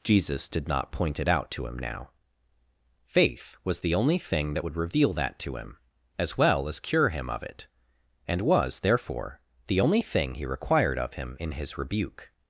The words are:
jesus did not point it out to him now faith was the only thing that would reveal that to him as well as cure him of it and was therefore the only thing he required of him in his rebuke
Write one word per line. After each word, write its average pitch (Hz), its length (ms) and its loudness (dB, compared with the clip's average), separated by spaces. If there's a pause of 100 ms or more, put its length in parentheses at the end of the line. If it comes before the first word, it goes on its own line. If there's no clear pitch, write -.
jesus 85 460 2
did 73 180 -2
not 69 240 -2
point 78 280 -2
it 71 100 0
out 80 220 2
to 65 160 -4
him 60 100 -8
now 57 320 -8 (920)
faith - 600 2
was 90 180 0
the 82 120 2
only 127 240 4
thing 76 360 0
that 78 120 -2
would 80 140 -4
reveal 92 360 2
that 73 280 -4
to 65 160 -4
him 55 200 -12 (420)
as 87 180 0
well 82 320 2
as 76 100 0
cure 156 300 2
him 69 200 -4
of 58 140 -6
it - 240 -12 (640)
and 90 120 0
was 104 380 2
therefore 67 600 -2 (260)
the 92 140 2
only 180 220 4
thing 67 340 -2
he 73 100 -4
required 67 540 0
of 60 140 -4
him 65 240 -8
in 80 140 -4
his 71 260 -6
rebuke 87 520 -4 (200)